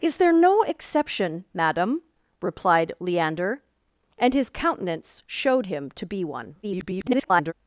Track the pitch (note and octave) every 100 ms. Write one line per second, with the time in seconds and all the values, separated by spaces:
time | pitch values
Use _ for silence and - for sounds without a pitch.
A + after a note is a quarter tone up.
0 | D#4+ - F4 E4 F4+ G4+ G#4+ F4 - D4+
1 | D4 - F3+ E3 - E3+ D#3+ D#3 F#3+ D#4
2 | _ _ _ _ F3 - F#3 E3 E3 -
3 | F3+ F3 D#3+ D#3+ F#3 C4+ _ _ _ _
4 | _ - B3 C4+ B3 - E4+ C#4+ F3+ D#3+
5 | - - _ - C#4 C4 F#3+ D3+ C#3 -
6 | F3 G3 E3 B2 A2 D3 G#3 F#3 E3+ F#3
7 | A3 B3+ - F3 D3+ -